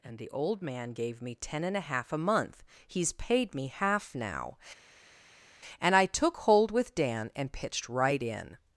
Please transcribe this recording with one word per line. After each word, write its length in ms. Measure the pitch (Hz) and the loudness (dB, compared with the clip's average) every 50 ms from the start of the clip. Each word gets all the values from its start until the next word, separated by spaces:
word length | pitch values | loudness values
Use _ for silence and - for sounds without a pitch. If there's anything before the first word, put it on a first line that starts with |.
| _ | _
"And 140 | 127 117 | -14 -12
the 120 | 110 143 - | -12 -12 -6
old 320 | - 135 147 180 226 196 | -4 -2 0 0 -2 -2
man 320 | 180 147 127 123 120 120 | -4 -6 -6 -6 -8 -8
gave 300 | 117 117 117 120 117 117 | -4 -4 -4 -4 -4 -6
me 140 | 123 123 117 | -10 -10 -8
ten 300 | _ - - - 151 165 | _ -8 -6 -4 -2 -2
and 120 | 185 202 | -2 -2
a 40 | 202 | -4
half 320 | - 147 143 123 120 - 156 | -4 -2 -2 -4 -2 -2 -4
a 40 | |
month; 460 | 151 165 196 226 185 117 - - - - - - - - | -2 2 2 2 2 2 -2 -8 -20 -20 -20 -20 -20 -20
he's 260 | _ - 185 170 - - | _ -4 -2 -2 -2 -4
paid 420 | - - - 240 254 254 196 - | -6 0 2 2 2 2 0 -4
me 120 | 139 135 | -6 -6
half 480 | 131 - - 196 196 202 208 - - - | -6 -4 -2 0 2 2 0 -2 -6 -6
now; 420 | 131 113 101 80 67 60 64 - _ - - - - - - - - - - - - - - - - - - - - - - - - | -6 -4 -4 -4 -6 -6 -8 -12 _ -20 -20 -20 -20 -20 -20 -20 -20 -20 -20 -20 -20 -20 -20 -20 -20 -20 -20 -20 -20 -20 -20 -10 0
and 140 | - 175 190 | 4 8 8
I 120 | 190 190 | 8 6
took 320 | 185 - - 294 339 - | 6 2 2 2 2 0
hold 340 | - - - 214 208 220 208 | 2 4 6 8 8 6 4
with 240 | 208 240 240 - _ | 2 0 0 0 _
Dan 360 | - 151 123 113 113 107 113 _ | 0 0 0 0 -4 -6 -6 _
and 160 | - 139 135 | -6 -6 -6
pitched 360 | - - - - - - - - | -6 -8 -8 -6 -6 -8 -8 -4
right 320 | 120 127 131 135 143 135 | 0 2 2 2 2 0
in. 360 | 120 117 107 98 87 - - - _ _ _ | 0 -4 -4 -6 -10 -12 -16 -20 _ _ _